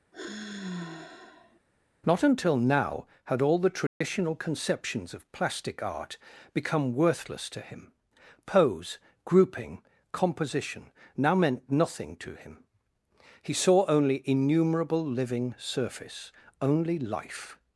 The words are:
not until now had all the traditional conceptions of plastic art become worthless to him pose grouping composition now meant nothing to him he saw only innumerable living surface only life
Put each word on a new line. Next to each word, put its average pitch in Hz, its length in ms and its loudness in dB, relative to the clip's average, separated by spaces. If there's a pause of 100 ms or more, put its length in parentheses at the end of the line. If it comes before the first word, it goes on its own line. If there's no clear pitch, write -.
(2000)
not 170 180 4
until 180 340 4
now 120 500 2 (180)
had 131 160 0
all 147 160 4
the 180 120 2
traditional 165 680 -2
conceptions 135 800 -4
of - 180 -20
plastic - 480 -4
art 82 360 -8 (360)
become 143 400 0
worthless - 580 -2
to - 100 -12
him - 320 -18 (520)
pose 113 540 2 (260)
grouping 180 560 2 (320)
composition - 800 -4 (260)
now 147 180 4
meant 143 360 2
nothing 139 460 0
to - 180 -12
him 78 320 -20 (760)
he 147 120 -6
saw 185 340 6
only 143 360 4
innumerable 160 800 2
living 123 540 -2
surface - 760 -6 (280)
only 160 380 0
life - 600 -8 (180)